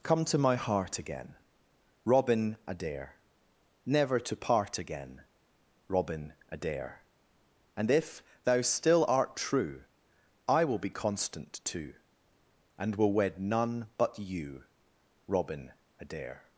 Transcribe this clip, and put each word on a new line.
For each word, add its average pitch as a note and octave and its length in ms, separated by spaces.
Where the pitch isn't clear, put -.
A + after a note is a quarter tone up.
Come D#3+ 220
to D#3+ 140
my C3 160
heart G2+ 420
again, C#2+ 380
Robin A2+ 520
Adair; D2+ 540
Never C3 340
to A2+ 160
part G#2 440
again, C#2+ 460
Robin D#2+ 460
Adair; D2+ 600
And G#2+ 160
if D#3 320
thou B2 160
still E3 480
art C3 260
true, D2+ 520
I D3 160
will B2 160
be G2 100
constant - 760
too, D2+ 300
And G#2 180
will G#2 160
wed G2 300
none A2+ 560
but - 220
you, D#2+ 460
Robin D#2+ 460
Adair! C#2 480